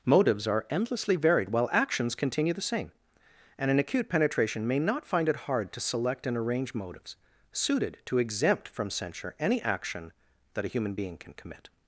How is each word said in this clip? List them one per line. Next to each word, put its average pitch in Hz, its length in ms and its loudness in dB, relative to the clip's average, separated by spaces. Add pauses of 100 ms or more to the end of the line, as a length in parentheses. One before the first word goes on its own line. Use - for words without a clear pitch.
Motives 127 420 6
are 107 240 0
endlessly 214 440 0
varied, 147 340 4
while 117 220 2
actions 175 440 0
continue 151 400 0
the 202 60 -8
same; 127 300 -4 (680)
and 135 100 0
an 135 80 4
acute 226 320 0
penetration 131 560 2
may 127 140 2
not 208 260 -2
find 165 240 2
it 143 160 -2
hard 113 260 -2
to - 80 -12
select 123 460 -2
and 123 100 0
arrange 120 380 -2
motives, 95 420 -8 (360)
suited 180 520 0
to - 140 0
exempt 120 500 2
from 101 220 -4
censure 90 480 -6
any 214 240 0
action 87 500 -4 (440)
that 101 100 -2
a 92 80 -4
human 104 220 -2
being 92 240 -4
can - 160 -16
commit. - 360 -14 (180)